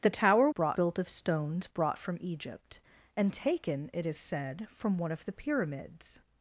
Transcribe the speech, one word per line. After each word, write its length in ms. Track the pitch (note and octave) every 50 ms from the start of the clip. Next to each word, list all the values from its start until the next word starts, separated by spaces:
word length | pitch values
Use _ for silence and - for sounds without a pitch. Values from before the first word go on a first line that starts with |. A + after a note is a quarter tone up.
The 80 | - G#3+
tower 400 | E3+ - A3 G3 G3+ A3+ C4 D4+
brought 300 | D4+ - E3 D3+
built 260 | - - F3 E3+ E3 -
of 100 | F3+ -
stones 600 | - - - - E3 D#3 D3+ D3 D#3+ F3 - -
brought 300 | _ - D#3+ D3+ - -
from 200 | - - F3 -
Egypt, 600 | - F3+ E3+ D3 - B2+ G#2 - _ _ - - _ _ - - _ _ _
and 160 | - G3+ G3
taken, 560 | - - - C#4 F4+ E4 - F#3 D3 C#3 D3 - -
it 100 | F3 E3+
is 140 | E3 D3+ -
said, 480 | - - - C#3+ C#3 C3+ C3+ F3 A3 -
from 300 | - - - G#3+ F#3+ F3
one 140 | E3+ D#3+
of 140 | D#3+ D#3 -
the 60 | -
Pyramids. 880 | F#3+ - - D4 D4+ C4+ F#3 D3+ C#3 C#3 - - - D#3+ - - - - _ _ _ _